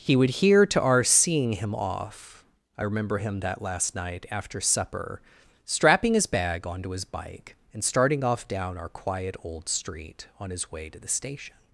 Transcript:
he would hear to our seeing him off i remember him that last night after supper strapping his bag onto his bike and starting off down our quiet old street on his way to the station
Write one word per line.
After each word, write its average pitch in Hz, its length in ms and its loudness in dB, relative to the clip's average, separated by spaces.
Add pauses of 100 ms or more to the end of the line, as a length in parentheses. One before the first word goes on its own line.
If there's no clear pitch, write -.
he 143 120 6
would 127 160 6
hear 202 340 6
to 190 160 0
our 127 220 4
seeing 139 500 4
him 101 220 -4
off 92 680 -8 (320)
i 107 100 -4
remember 104 340 -2
him 101 220 -4
that 92 220 -4
last 92 320 -4
night 90 360 -8
after 101 320 -6
supper - 580 -2 (460)
strapping 190 480 4
his 214 120 4
bag 87 400 -2
onto 92 260 -6
his 92 120 -6
bike 85 540 -12 (160)
and 110 100 -6
starting 135 400 2
off 120 240 0
down 90 300 -4
our 85 100 -10
quiet 92 560 -6
old 82 240 -8
street - 600 -8 (120)
on 95 120 -8
his - 200 -8
way 80 160 -10
to - 100 -18
the 95 120 -14
station - 440 -6 (200)